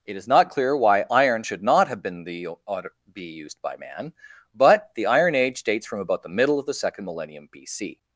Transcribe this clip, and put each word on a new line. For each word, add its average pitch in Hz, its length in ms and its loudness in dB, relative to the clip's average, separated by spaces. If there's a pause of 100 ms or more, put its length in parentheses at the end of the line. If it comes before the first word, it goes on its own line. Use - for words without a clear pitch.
It 104 100 -10
is 98 120 -12
not 165 240 4
clear 135 280 0
why 101 320 4
iron 120 340 4
should 95 200 -8
not 147 260 4
have 117 140 -10
been 87 220 -8
the 87 240 -8 (640)
be 95 100 -14
used 80 400 -14
by 65 140 -6
man, 71 360 -12 (400)
but 151 420 4
the 104 120 -2
Iron 151 280 2
Age 127 280 0
dates 110 240 -2
from 107 140 -8
about 90 200 -2
the - 80 -18
middle 135 300 2
of 135 80 -8
the 143 80 -6
second 98 300 -6
millennium 76 460 -12
B 67 140 -20
C. - 360 -12 (140)